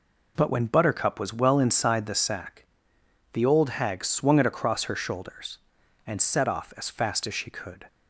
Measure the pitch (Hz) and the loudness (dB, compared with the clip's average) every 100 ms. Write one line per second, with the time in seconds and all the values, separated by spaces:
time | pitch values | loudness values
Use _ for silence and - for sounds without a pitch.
0 | _ _ _ - 151 123 117 156 165 - | _ _ _ 0 0 2 2 4 4 2
1 | 107 - 101 113 127 143 123 - 123 113 | -2 -2 -6 2 4 4 4 2 2 0
2 | 107 98 - 98 87 _ _ _ _ _ | -2 -4 -4 -6 -8 _ _ _ _ _
3 | _ _ _ 113 123 156 147 110 120 92 | _ _ _ 0 4 4 2 0 -4 -4
4 | - - 135 151 120 - 120 110 - 104 | -6 0 4 4 4 0 -2 -2 -4 -6
5 | - 92 92 - - - _ _ _ _ | -6 -8 -10 -16 -18 -18 _ _ _ _
6 | - 107 - 151 120 92 - - - - | -10 -6 -2 0 0 -2 -8 -12 -12 -4
7 | 110 - - - - - 98 90 - _ | -2 -2 -6 -8 -8 -12 -14 -16 -20 _